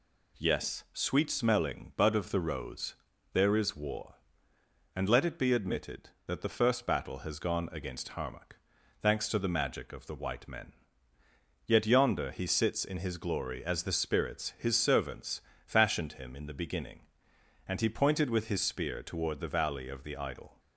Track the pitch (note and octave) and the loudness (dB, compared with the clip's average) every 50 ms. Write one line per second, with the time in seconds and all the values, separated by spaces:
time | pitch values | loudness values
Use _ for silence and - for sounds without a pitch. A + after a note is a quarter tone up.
0 | _ _ _ _ _ _ _ - E2 E2 D2+ C#2+ - - - - - _ _ - | _ _ _ _ _ _ _ 0 2 2 2 2 0 -6 -8 -8 -12 _ _ -6
1 | - - - C#3 D#3+ D#3 - - A#2 A2+ A2 F#2+ D#2+ C#2+ - - A1+ - - - | -4 2 2 2 2 2 -2 0 2 4 4 4 2 0 -4 -8 -12 -10 0 2
2 | G2 A2 G#2+ G#2+ F2+ - - F#2+ E2 D#2+ C#2+ C2 A#1+ A#1 A1+ - - - - _ | 4 4 4 2 -2 0 0 0 0 0 -2 -2 -4 -8 -8 -8 -10 -10 -10 _
3 | _ _ _ _ _ _ _ F#2+ G2 G2+ G#2 A2 G#2+ F#2+ - D2+ D2 C#2 B1+ G#1+ | _ _ _ _ _ _ _ 4 4 6 4 2 2 0 -4 -4 -6 -4 -4 -6
4 | G1+ - - _ _ _ _ _ _ _ _ _ _ _ _ _ _ _ _ F#2+ | -8 -12 -18 _ _ _ _ _ _ _ _ _ _ _ _ _ _ _ _ 0
5 | F#2+ F#2 A2+ C3 D#3+ E3+ E3 - C#3 B2+ B2 A#2 G2 F#2 - - - - B1+ - | 4 6 6 4 4 2 -2 0 2 4 4 2 2 0 -2 -2 -4 -8 -12 -12
6 | - - _ _ _ - F2 - - - - - A#2+ B2 B2 - - - D#2+ C#2 | -14 -20 _ _ _ -6 -6 -4 -4 -6 0 2 2 2 2 0 0 0 0 0
7 | - - C2+ C2+ - D#2+ D2+ - - F2 E2+ E2+ E2+ - - D#2 C#2+ C2+ C2 C2 | 0 -4 -8 -6 -6 -6 -6 -4 -2 0 0 0 0 -2 -6 -6 -6 -6 -8 -8
8 | - - - E2+ D#2 C2 - - - _ - _ _ _ _ _ _ _ _ _ | -10 -8 -6 -6 -6 -6 -8 -12 -18 _ -20 _ _ _ _ _ _ _ _ _
9 | - G#2+ G#2+ G#2+ - - - G2+ F#2 F#2 F2 D#2 C#2+ C2+ - C#2 B1+ _ C#2+ D2 | 2 2 2 2 0 -2 0 0 0 2 0 0 0 -2 -4 -8 -10 _ -12 -12
10 | - - D#2 C#2 C#2 C2 B1+ B1 - - B1 A#1 G1+ - - _ _ _ _ _ | -8 -10 -8 -6 -4 -6 -6 -6 -10 -12 -12 -12 -12 -14 -20 _ _ _ _ _
11 | _ _ _ _ _ _ _ _ _ _ _ _ _ - A2+ A2 G2+ G#2+ A#2 B2+ | _ _ _ _ _ _ _ _ _ _ _ _ _ 4 4 4 6 6 6 6
12 | C#3 B2+ G2 D2+ C#2+ C2 - - F2+ E2+ - - A#2 G#2 - - - - F#2+ E2+ | 6 6 4 0 -2 -4 -4 -4 -2 0 2 2 2 2 0 -2 -6 -4 -4 -4
13 | F#2+ F#2+ F2 E2+ - F2 D#2+ D2 C2 B1+ B1+ C2 C2 D#2+ F2+ E2+ - G2 - - | -2 -4 -4 -4 -2 -2 -2 0 -2 -4 -6 -6 -4 -2 -2 -2 -2 -2 -2 -2
14 | - - - F#2+ D2 B1 A#1+ - - - - - - A#2 G#2+ - - C#3+ C3+ A2+ | 0 2 2 2 2 0 -4 -8 -10 -12 -10 -4 -2 0 2 2 4 4 4 4
15 | E2+ C#2+ A#1+ A1+ - - - - _ - - _ _ - - A2 A2 G#2 - - | 2 0 -8 -8 -8 -8 -10 -10 _ -20 -20 _ _ 2 4 4 4 4 2 -2
16 | D#2+ D2 - - C2 B1 B1 C#2+ D2+ D2 D2 C#2 E2+ D2+ F#2 E2+ C#2+ A1 G1+ - | -4 -4 -6 -10 -12 -10 -10 -10 -8 -8 -6 -6 -4 -2 -2 -4 -4 -6 -12 -18
17 | - _ _ _ _ _ _ _ _ _ _ _ _ - F#2+ G2 A2+ A2 - - | -20 _ _ _ _ _ _ _ _ _ _ _ _ -6 -2 0 0 0 2 4
18 | C#3 D3 D3+ D#3 D3+ C3 A2+ A2+ G#2+ - G#2 F#2+ - - - - E2+ C#2+ B1+ A#1+ | 2 4 4 4 2 2 2 0 2 0 -2 -2 -2 -4 -2 -2 -4 -2 -4 -6
19 | - - - E2 D#2+ D#2+ D#2 C#2 E2 D2+ D#2 E2 D#2 D2+ C#2+ C2+ B1+ C2 C2+ C2 | -8 -6 -4 -2 -2 -2 -2 -2 -4 -2 0 2 2 0 0 -4 -6 -8 -8 -8
20 | C2+ D2 C#2+ C2+ C#2+ C2+ B1+ - - - - _ _ _ _ | -8 -10 -6 -6 -6 -6 -6 -10 -14 -18 -20 _ _ _ _